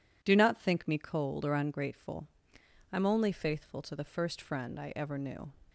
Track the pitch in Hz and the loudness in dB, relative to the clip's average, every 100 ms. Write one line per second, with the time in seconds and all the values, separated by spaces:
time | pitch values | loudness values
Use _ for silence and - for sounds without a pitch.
0 | _ _ - 196 226 226 - 175 - 151 | _ _ 6 8 8 4 0 0 0 -2
1 | - 160 139 143 147 147 147 143 139 - | 0 -2 -2 -2 0 0 0 -2 -6 -6
2 | - - 156 _ _ - _ - - 185 | -10 -10 -12 _ _ -20 _ -20 -6 0
3 | 190 220 214 180 160 156 - 135 - 147 | 2 4 2 0 -2 -4 -6 -12 -8 -10
4 | 147 - 170 - - 143 123 147 143 - | -6 -4 -4 -4 -6 -6 -6 -8 -8 -6
5 | 147 139 139 - - - - | -6 -4 -6 -8 -12 -16 -20